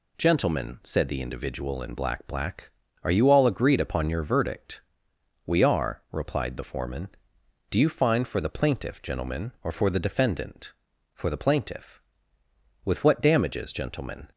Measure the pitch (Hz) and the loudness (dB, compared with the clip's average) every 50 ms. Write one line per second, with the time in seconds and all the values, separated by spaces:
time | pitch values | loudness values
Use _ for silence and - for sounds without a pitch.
0 | _ _ _ - - 165 170 143 - 87 80 69 58 58 62 113 - - - 95 | _ _ _ 0 2 2 4 4 2 0 0 -2 -4 -6 -10 -10 -10 -2 0 0
1 | 78 64 67 67 64 62 62 62 69 69 64 - 71 69 69 65 62 58 60 - | 0 0 -2 -6 -4 -6 -6 -6 -6 -6 -6 -4 -6 -4 -4 -4 -6 -8 -6 -4
2 | 67 64 58 - - - 65 67 71 87 - - - - _ _ _ _ _ _ | -4 -4 -4 -6 -8 -8 -6 -4 -4 -6 -8 -10 -20 -20 _ _ _ _ _ _
3 | - 82 87 101 123 135 143 143 131 123 98 - 120 143 147 87 78 - - 82 | -2 0 2 4 6 6 6 6 6 4 2 2 2 4 4 2 0 0 0 0
4 | 78 78 82 82 78 76 117 139 107 69 - - _ - - - _ _ _ _ | 0 0 0 -2 -2 0 0 0 0 -2 -6 -8 _ -18 -18 -18 _ _ _ _
5 | _ _ _ _ _ _ _ _ _ - 87 87 113 143 117 80 62 55 55 - | _ _ _ _ _ _ _ _ _ 0 4 4 6 4 4 2 0 -2 -6 -8
6 | _ _ - 80 76 - - 73 62 64 65 65 67 - - 67 62 62 62 71 | _ _ -6 -6 -6 -2 -4 -4 -4 -2 -6 -8 -10 -8 -6 -6 -6 -4 -6 -6
7 | 92 - - _ _ _ _ _ _ _ _ _ _ _ - 104 139 160 - - | -8 -10 -14 _ _ _ _ _ _ _ _ _ _ _ 2 2 2 2 2 2
8 | 135 117 113 120 127 - - 101 78 78 _ - - 156 135 - 76 - - - | 2 2 4 2 0 0 -2 -2 -2 -2 _ 0 0 0 0 0 -4 -8 -8 -10
9 | - - 67 64 64 64 64 71 98 123 - _ - 82 - - 107 98 87 95 | -8 -6 -4 -4 -4 -4 -4 -6 -6 -8 -10 _ -8 -8 -2 0 0 2 2 0
10 | 82 - - - 131 120 90 - - - - - - - _ _ _ _ _ _ | -2 -2 0 0 0 0 0 -4 -6 -10 -12 -18 -20 -20 _ _ _ _ _ _
11 | _ _ _ - - 85 73 71 - 139 151 143 107 - - - - - - _ | _ _ _ -6 -4 -4 -4 0 0 2 2 2 0 -4 -10 -12 -12 -16 -20 _
12 | _ _ _ _ _ _ _ _ _ _ _ _ _ _ _ _ - 98 87 - | _ _ _ _ _ _ _ _ _ _ _ _ _ _ _ _ -2 -2 -2 4
13 | - 151 143 - - 147 165 143 92 71 - 62 - - - - 69 62 - - | 4 2 4 4 4 4 4 4 2 0 -2 -6 -8 -6 -6 -6 -6 -6 -8 -8
14 | 69 58 50 - 80 - _ | -8 -8 -10 -12 -14 -20 _